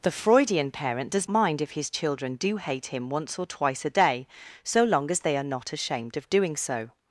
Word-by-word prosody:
The 185 Hz, -, +2 dB
Freudian 210 Hz, -, +4 dB
parent 130 Hz, -1 st, -4 dB
does 195 Hz, -1 st, 0 dB
mind 200 Hz, -8 st, +3 dB
if 150 Hz, -, -3 dB
his 150 Hz, -3 st, -4 dB
children 140 Hz, -5 st, -3 dB
do 195 Hz, +10 st, -1 dB
hate 135 Hz, -9 st, -5 dB
him 130 Hz, -1 st, -7 dB
once 150 Hz, +4 st, -4 dB
or 180 Hz, -, -4 dB
twice 140 Hz, -5 st, -2 dB
a 150 Hz, -, -1 dB
day, 130 Hz, -10 st, +4 dB, 0.4 s
so 230 Hz, 0 st, +4 dB
long 175 Hz, -10 st, +2 dB
as 180 Hz, -, +2 dB
they 155 Hz, -6 st, 0 dB
are 140 Hz, -, -2 dB
not 130 Hz, -3 st, -6 dB
ashamed 120 Hz, -5 st, -4 dB
of 145 Hz, -, -7 dB
doing 190 Hz, -6 st, +2 dB
so. 115 Hz, -4 st, -3 dB
150 Hz, 220 wpm, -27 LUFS, 130-190 Hz, 0.4 s, Freudian